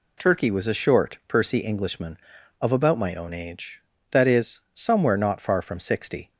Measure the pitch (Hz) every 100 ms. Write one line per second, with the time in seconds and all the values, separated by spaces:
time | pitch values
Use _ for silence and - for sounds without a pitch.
0 | _ _ 185 175 120 98 107 107 - 123
1 | - - _ 113 107 127 107 104 95 -
2 | 82 80 _ - _ _ 127 127 151 117
3 | 95 87 85 85 85 90 - - _ _
4 | _ 135 131 120 113 - _ - - 220
5 | 151 101 104 95 - 95 - 90 - -
6 | - 80 -